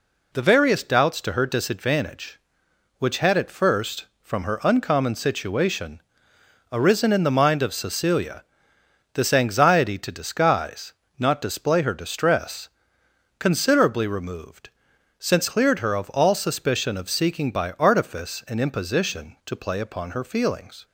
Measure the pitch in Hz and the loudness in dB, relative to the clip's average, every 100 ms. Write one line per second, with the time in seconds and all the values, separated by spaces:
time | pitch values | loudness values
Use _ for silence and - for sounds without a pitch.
0 | _ _ _ 135 131 254 285 185 - 123 | _ _ _ -2 4 6 6 0 2 2
1 | 151 - - 120 131 123 - 110 120 151 | 2 0 -4 -2 0 -2 -2 -4 -2 -2
2 | 90 - - - _ _ _ _ _ _ | -4 -10 -18 -18 _ _ _ _ _ _
3 | 127 - 170 190 123 - 185 104 113 - | -2 0 2 0 -2 0 0 2 -4 -10
4 | - _ _ 104 92 107 - 127 - 143 | -14 _ _ -4 -2 0 2 2 2 2
5 | 131 113 143 135 98 107 185 - 82 78 | 2 -2 -4 -4 -4 -2 -2 -2 -8 -12
6 | _ _ _ _ _ _ _ 117 151 214 | _ _ _ _ _ _ _ 2 4 4
7 | 226 202 156 131 147 151 120 - 98 - | 2 2 2 4 4 2 -2 -4 -6 -2
8 | 165 165 78 - _ _ _ _ _ _ | 0 0 -2 -10 _ _ _ _ _ _
9 | _ - 123 135 120 101 151 180 113 98 | _ -4 2 2 2 4 6 6 2 -4
10 | - 87 - - 165 104 78 - - _ | -8 -10 -10 0 2 2 -2 -10 -18 _
11 | _ - 127 143 101 - 147 170 135 82 | _ -2 0 0 -4 -4 0 2 0 -4
12 | 85 - 160 131 - - - _ _ _ | -10 -2 2 2 -2 -14 -16 _ _ _
13 | _ _ _ _ 190 165 - 294 175 117 | _ _ _ _ 0 2 2 4 4 2
14 | 107 101 87 87 76 - - _ _ _ | -2 -4 -6 -10 -14 -20 -20 _ _ _
15 | _ _ - 175 - - - - 113 101 | _ _ 0 0 2 0 2 0 0 -2
16 | 98 139 170 196 - - 143 127 - 95 | -2 2 2 2 -2 -2 -2 -2 -2 -4
17 | - - 170 170 139 101 90 - 165 214 | -4 -2 -2 -2 -4 -2 -6 2 4 4
18 | - 85 87 - - 113 139 110 87 135 | -2 -8 -10 -12 -6 -2 -2 -4 -2 -2
19 | 190 - 76 - - 113 - 95 110 98 | -2 -8 -14 -18 -10 -8 -4 -6 -6 -8
20 | 87 123 127 226 233 90 92 - - | -6 -8 -4 -2 -2 -4 -12 -20 -20